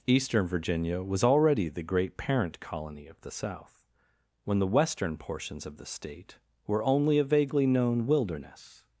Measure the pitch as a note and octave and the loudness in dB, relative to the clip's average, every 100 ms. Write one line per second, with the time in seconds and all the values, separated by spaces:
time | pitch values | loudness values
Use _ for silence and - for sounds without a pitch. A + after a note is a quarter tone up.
0 | - C3 - A2 F2+ F2 E2 E2+ E2 F2+ | 4 2 4 0 2 -2 0 0 0 -2
1 | F#2+ F#2+ A#2 D3 D#3 C3+ E2 D2+ E2 F#2 | -2 2 4 6 4 2 -2 -4 -2 0
2 | F#2 - - C3+ F2 - - E2 D#2 D2 | 0 -6 -2 0 -2 -6 -10 -8 -8 -12
3 | D2 D#2+ - - G#2+ E2+ - _ _ _ | -16 -16 -14 -8 -8 -8 -14 _ _ _
4 | _ _ _ _ - G2+ F#2+ A#2 D#3+ - | _ _ _ _ -2 0 4 2 2 -2
5 | F#2 D#2 - D#2 - D#2 D2+ D2 - - | -4 -4 -8 -8 -8 -10 -12 -14 -14 -12
6 | D#2 D2+ F#2 - _ _ - G#2 A#2 C#3 | -12 -14 -18 -20 _ _ -4 -2 2 2
7 | D3 D3 C#3 D3 C#3+ D3 C3+ B2+ B2 A#2+ | 4 2 4 2 2 2 4 4 2 0
8 | A#2 D3+ G2+ D#2 C#2 - - - _ _ | 2 0 0 -4 -8 -20 -20 -20 _ _